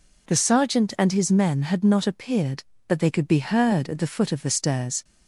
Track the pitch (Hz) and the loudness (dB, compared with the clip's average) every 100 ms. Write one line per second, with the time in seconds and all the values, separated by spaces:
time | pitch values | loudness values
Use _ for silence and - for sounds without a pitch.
0 | _ _ - 165 - 240 277 247 208 - | _ _ -2 -2 2 2 2 0 -2 0
1 | 190 196 190 190 190 139 147 185 202 202 | 0 2 2 2 2 0 -2 0 2 2
2 | 196 - - 247 139 139 _ - - 175 | 0 -6 -4 -2 -2 -6 _ -20 -4 0
3 | 165 170 151 151 135 220 240 185 135 151 | 2 0 2 0 2 0 2 0 -2 -6
4 | 160 - 208 151 139 - 156 131 123 - | -6 -2 -4 -2 -4 -2 -2 -2 -4 -8
5 | _ _ | _ _